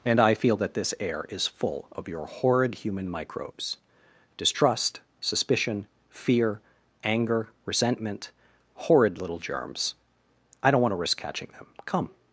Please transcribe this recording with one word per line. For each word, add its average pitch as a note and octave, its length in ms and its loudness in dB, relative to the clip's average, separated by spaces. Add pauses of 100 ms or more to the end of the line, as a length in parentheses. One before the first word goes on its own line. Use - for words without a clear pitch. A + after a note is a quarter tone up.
And A#2 160 4
I A2 140 6
feel A2 260 4
that G2+ 180 -2
this G#2+ 240 -2
air D#2+ 300 -6
is F#2 180 -4
full - 440 -6
of - 160 -10
your E2 180 -6
horrid B2+ 500 2
human F#2+ 340 -6
microbes, - 680 -8 (600)
distrust, - 640 0 (180)
suspicion, G#2+ 680 0 (220)
fear, A#2 520 0 (420)
anger, A2+ 460 0 (160)
resentment, A2 680 -2 (440)
horrid G#2+ 460 4
little E2+ 180 -6
germs. C2 560 -6 (680)
I C3+ 80 6
don't C3+ 100 4
want A#2 120 2
to F2+ 60 -4
risk E2+ 180 -2
catching - 400 -10
them. - 100 -20 (180)
Come." F3 240 -2 (240)